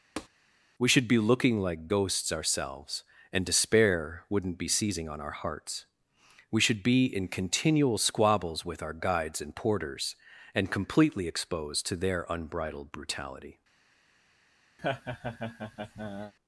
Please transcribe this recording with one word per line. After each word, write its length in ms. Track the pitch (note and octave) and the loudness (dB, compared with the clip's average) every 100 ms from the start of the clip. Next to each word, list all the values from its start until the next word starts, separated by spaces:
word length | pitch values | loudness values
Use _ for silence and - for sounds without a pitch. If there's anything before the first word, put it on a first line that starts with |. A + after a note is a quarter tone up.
| _ - - _ _ _ _ _ | _ -14 -14 _ _ _ _ _
We 100 | B2 | 4
should 180 | C#3+ A#2+ | 4 6
be 100 | A#2+ | 4
looking 420 | G#2+ B2+ C3 A2 | 6 4 4 2
like 300 | F#2+ D#2+ D#2+ | 0 -4 0
ghosts 460 | G2+ F#2+ - - | 2 2 0 -2
ourselves, 720 | D#2+ D#2 - C#2 C#2 C#2+ - _ - - | -2 -2 -2 -4 -8 -10 -12 _ -20 -4
and 140 | F#2+ | -2
despair 800 | F2+ - - A2 A2 F2 D2+ E2 _ | 0 0 4 6 6 2 -2 -12 _
wouldn't 300 | G2+ F#2 E2+ | -2 -2 -6
be 80 | E2+ | -2
seizing 420 | - G#2+ E2+ D#2+ | -2 -2 -4 -6
on 120 | D2+ | -8
our 100 | D2 | -10
hearts. 540 | - E2+ D2+ - - - _ _ _ _ - _ | -6 -8 -8 -10 -12 -14 _ _ _ _ -20 _
We 100 | A2 | 2
should 220 | - A2 | 2 2
be 220 | A#2+ B2+ | 4 4
in 240 | B2+ G2 F#2 | 4 0 -4
continual 680 | - F#2 - D#3+ D#3 C#3+ G#2+ | -4 -4 2 4 4 4 4
squabbles 680 | - - G#2+ G#2 F2 D#2+ | 0 4 4 4 0 -6
with 180 | F2 D#2+ | -8 -8
our 100 | D#2 | -8
guides 480 | D#2+ F#2+ F2 D#2+ - | -4 0 0 -2 -6
and 140 | D2 | -8
porters, 600 | - A2+ G#2 D2+ C2+ - - - - - | -2 0 0 -4 -6 -8 -10 -20 -20 -4
and 180 | G2+ G2 | -2 0
completely 560 | G#2+ F#2+ - D#3 G#2 E2+ | -2 0 4 4 2 -4
exposed 600 | - - E2+ D2 C#2+ - | -4 -4 -4 -4 -6 -4
to 80 | |
their 320 | F2+ F#2+ F2+ - | -2 0 0 -2
unbridled 600 | E2+ D#2 E2+ D#2 C#2+ C#2+ | -6 -4 -6 -6 -8 -12
brutality. 680 | D2 C#2 - C#2 C2+ D2 - _ _ _ _ _ _ _ _ _ _ _ _ D3+ B2+ - B2 B2 A2+ A2+ - G#2+ - G#2 - G#2+ G2+ G#2 _ | -12 -10 -8 -8 -12 -16 -20 _ _ _ _ _ _ _ _ _ _ _ _ -6 -6 -10 -10 -10 -8 -10 -10 -14 -12 -14 -12 -12 -10 -14 _